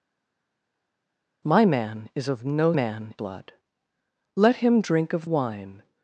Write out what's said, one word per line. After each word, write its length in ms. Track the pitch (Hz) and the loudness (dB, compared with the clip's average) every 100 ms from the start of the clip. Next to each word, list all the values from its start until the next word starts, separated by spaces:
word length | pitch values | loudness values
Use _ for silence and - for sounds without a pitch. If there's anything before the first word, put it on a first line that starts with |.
| _ _ _ _ _ _ _ _ _ _ _ _ _ _ 151 | _ _ _ _ _ _ _ _ _ _ _ _ _ _ 2
My 200 | 175 214 | 4 4
man 420 | 131 110 110 110 - | 2 -2 -10 -10 -8
is 140 | 131 | -6
of 160 | 123 127 | -6 -4
no 260 | 147 165 | 0 0
man 420 | 165 117 110 110 - | 0 -2 -6 -12 -10
blood. 340 | 101 92 - _ _ _ _ _ _ _ _ - | -10 -10 -18 _ _ _ _ _ _ _ _ 2
Let 200 | 214 247 | 2 4
him 220 | 240 233 | 2 2
drink 320 | - 160 160 | 4 0 0
of 140 | 170 | -4
wine. 600 | 165 160 123 104 95 101 _ _ | -2 -2 -2 -6 -12 -18 _ _